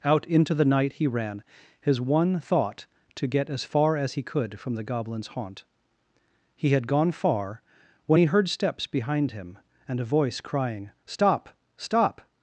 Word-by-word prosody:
Out 150 +1 +3
into 165 0 +3
the 155 0 +4
night 135 0 +3
he 155 - 0
ran, 110 -5 -4 0.4
his 140 -4 +1
one 160 +8 +2
thought 150 - -1 0.3
to 140 - -3
get 140 +3 0
as 135 -4 -4
far 155 +1 +2
as 135 -2 -2
he 140 - -4
could 110 -7 -4
from 120 +4 -5
the 110 - -6
goblin's 115 -1 -6
haunt. 100 -7 -10 0.9
He 150 - 0
had 135 -4 +2
gone 150 +6 +3
far 115 - -2 0.4
when 155 +2 +6
he 175 0 +7
heard 205 +2 +3
steps 190 +1 -1
behind 145 0 -1
him 95 -2 -13 0.3
and 125 -1 -4
a - - -3
voice 145 +1 +1
crying: 115 -8 -4 0.2
"Stop! - - +2 0.3
stop!" - - +1
140 Hz, 175 wpm, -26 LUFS, 115-155 Hz, 0.9 s, he